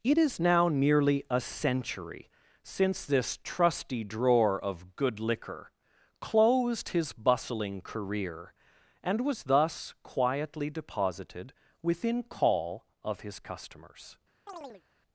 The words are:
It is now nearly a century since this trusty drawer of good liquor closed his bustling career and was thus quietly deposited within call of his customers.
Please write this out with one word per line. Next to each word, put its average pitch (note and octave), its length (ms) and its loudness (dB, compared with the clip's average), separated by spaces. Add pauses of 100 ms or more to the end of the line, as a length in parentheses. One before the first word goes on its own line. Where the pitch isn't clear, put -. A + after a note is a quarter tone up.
It C#4 140 4
is D#4+ 220 2
now F3 280 4
nearly C#3+ 640 4
a B2 120 2
century A#2 880 -4 (340)
since - 400 -2
this C3 400 0
trusty C3+ 640 0
drawer A2 560 2
of F#2 340 -6
good A#2+ 240 -2
liquor A2 520 -4 (500)
closed A#3+ 680 2
his E3 220 -2
bustling G#2+ 680 -2
career F#2+ 720 -6 (500)
and A3 220 -2
was C#4 180 -4
thus C#3+ 580 0
quietly C#3+ 680 -2
deposited G2 840 -6 (300)
within A#3 420 0
call F#2 600 0 (180)
of G#2+ 180 -4
his G#2 180 -10
customers. - 800 -16 (960)